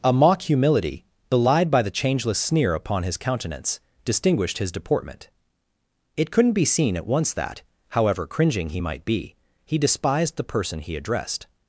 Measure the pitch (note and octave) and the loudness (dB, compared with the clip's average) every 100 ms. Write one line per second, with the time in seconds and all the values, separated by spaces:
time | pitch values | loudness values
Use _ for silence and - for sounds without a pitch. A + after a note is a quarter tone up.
0 | C3 B2+ D#3 F#3 - C#3 C#3 C3 D#2+ D#2 | 4 6 6 4 2 2 4 4 0 -8
1 | _ _ _ B2+ A#2+ D3+ F3 C#3 G2+ - | _ _ _ 2 4 4 4 2 0 -2
2 | C3+ C3+ A2+ G2+ - D#3+ A2+ D#2 - G2 | -2 -2 -2 -2 0 0 2 -2 -2 -4
3 | F2+ - - B2+ E2 C#2+ - - _ _ | -2 -4 -4 -4 -6 -8 -8 -8 _ _
4 | - A2+ F#3+ D3+ F2 - F#2+ E2+ - C#3+ | -4 0 2 2 0 -2 -6 -6 -2 -2
5 | C#2+ C#2 - _ _ _ _ _ _ _ | -2 -18 -20 _ _ _ _ _ _ _
6 | _ - D#3 - A#3+ G#3 D#3 - C#3 F2+ | _ -6 0 2 4 2 0 2 0 -2
7 | - C3+ D#3+ - C2+ - _ _ _ A#2+ | -2 -2 -2 -4 -8 -10 _ _ _ 0
8 | G#2+ F#2+ D#2 - E3 A2 D#2+ F2 E2 C2+ | 2 0 -4 0 0 0 -4 -4 -4 -6
9 | - A2 - _ _ _ _ D#3 C#3+ - | -2 -2 -4 _ _ _ _ -2 0 0
10 | C#3+ C#3+ E3 - - A2 F#2 E2 D#2 D#2 | 0 0 -2 -4 -4 -4 -4 -6 -6 -8
11 | C#2 A2+ - - - _ | -4 -6 -4 -10 -12 _